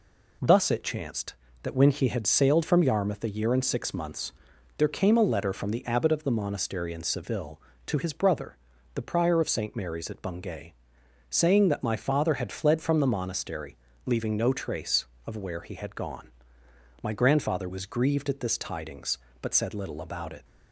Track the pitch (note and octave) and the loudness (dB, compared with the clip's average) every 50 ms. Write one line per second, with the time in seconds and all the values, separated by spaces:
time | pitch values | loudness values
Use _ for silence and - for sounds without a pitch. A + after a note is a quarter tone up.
0 | _ _ _ _ _ _ _ - B2+ A#2+ F#3+ G3+ - - B2 - - - - G#2 | _ _ _ _ _ _ _ -4 6 6 6 6 6 2 -2 -2 -2 -6 -6 -6
1 | E2 D2+ - - - - - _ - - - - - B2+ - B2+ C#3 C#3+ C#3 - | -8 -8 -8 -10 -10 -10 -12 _ -20 -20 -20 -8 -8 -4 4 6 6 6 6 4
2 | C#3 A#2 - A#2+ G#2+ - - - C#3 C3+ D3 E3 D#3 - F3 F3+ E3 C3+ A2 G#2 | 0 0 0 -2 -2 0 2 4 4 4 4 2 4 4 4 4 4 4 2 2
3 | G2+ G2+ G2+ - - A2 G2 G#2+ G#2+ A2+ B2+ C3 B2+ - - A#2+ - - - - | 0 0 -2 -2 -4 -6 -2 0 0 2 2 2 2 0 -2 -2 -4 -4 -6 -6
4 | D#2 D2+ D2+ - - - - - - - - _ _ _ _ - D3+ D3 - - | -6 -6 -8 -10 -10 -10 -12 -16 -20 -20 -20 _ _ _ _ 0 0 0 2 2
5 | F#3+ G3+ A3+ A#3+ A3+ D3+ A#2 G2+ F#2+ G2 F#2 - - G2+ G#2+ B2 - - A#2 B2 | 4 4 6 6 4 4 2 2 0 -2 -2 -2 -2 -2 -2 -4 -2 0 0 2
6 | D#3 D#3 D#3 D3 - C#3 A#2+ A2 G2+ G2+ G2+ G2+ - - - F2+ E2+ E2+ E2+ E2 | 2 2 0 2 0 0 0 0 0 -2 -4 -4 -6 -4 -4 -4 -4 -4 -4 -6
7 | D#2+ - - F#2 F2+ - A#2 G2+ D#2+ D2 D#2 _ _ - _ _ _ - - C#3 | -4 -4 -6 -6 -4 -4 -4 -4 -4 -8 -12 _ _ -20 _ _ _ -2 -2 -2
8 | - E3 D3 _ - G3 D#3 - C3+ - - _ _ _ _ _ _ _ _ C#3 | -2 -4 -4 _ 2 2 2 2 -4 -14 -14 _ _ _ _ _ _ _ _ -8
9 | - - - F3 E3+ F3 F3 E3 D#3+ - - B2 G#2+ G#2+ - A#2 F#2+ F2 E2 E2+ | -6 -2 0 0 2 4 2 2 2 0 -2 -4 -4 -4 -4 -6 -4 -4 -4 -6
10 | E2 - G#2 - - F#2+ F2 F2+ F2+ F#2 D#2+ D2+ D#2 E2+ - _ _ _ _ _ | -6 -8 -10 -6 -6 -6 -6 -6 -8 -8 -8 -8 -12 -16 -20 _ _ _ _ _
11 | _ _ _ _ _ _ - - - E3+ G3 G#3 G#3 F#3 D3 - - A#2 A2+ G#2+ | _ _ _ _ _ _ -2 2 4 4 6 6 6 4 2 2 0 -2 -2 0
12 | - - C3+ C#3 D3+ E3 C#3 - B2 G2 - - - D3+ D#3+ D#3+ - - D#3+ D#3 | 0 0 0 2 2 2 0 0 -2 -6 -6 0 2 2 2 4 2 0 2 2
13 | C#3+ C3 A2 F#2+ F#2 F2+ F2+ - - - E2 D2+ D2+ C#2+ - _ _ - - _ | 4 2 2 0 -2 -4 -4 -6 -6 -6 -6 -6 -8 -10 -12 _ _ -20 -20 _
14 | _ B2+ B2 A#2 A2+ A2 G#2+ G#2 A#2 B2 C3+ - - - G2 D#2+ - - - - | _ 0 0 0 2 0 0 2 2 2 0 0 -4 -6 -6 -6 -4 -2 -2 -2
15 | - _ _ - _ - A2 A2 G2 F#2 E2+ E2+ - - - - G#2 G2+ - - | -2 _ _ -12 _ -8 -8 -6 -6 -4 -6 -6 -8 -10 -10 -8 -8 -8 -6 -6
16 | G2 D#2 C#2 B1 - - _ - - _ - - - - - - - - _ - | -6 -6 -6 -10 -12 -18 _ -20 -20 _ -20 -20 -20 -20 -20 -20 -20 -20 _ -6
17 | - A2 A2 - B2 C3 D3+ D3+ - - F#2+ F#2 F#2 F2+ F#2 F#2+ F#2 - - A#2+ | -4 -4 0 4 4 6 6 4 2 0 -2 -2 -2 -4 -6 -6 -8 -6 -2 0
18 | B2+ C#3+ C#3+ C#3 C#3 - C3+ - - A#2 - - - - F#2 E2 D#2+ D#2 C#2+ C#2 | 2 2 2 0 -2 -2 -4 -2 -2 -4 -2 -4 -4 -6 -6 -6 -6 -8 -12 -10
19 | - - - - - - - - - B2 - - A#2 F#2 - G2+ G2 E2+ D2+ D2+ | -6 -8 -8 -8 -10 -20 -18 -8 -8 -4 -2 -2 -2 -2 -4 -6 -6 -6 -6 -8
20 | D#2+ E2 G2 G#2 G2 E2+ E2 - - - - - - _ | -8 -8 -8 -8 -8 -8 -10 -14 -16 -20 -20 -20 -20 _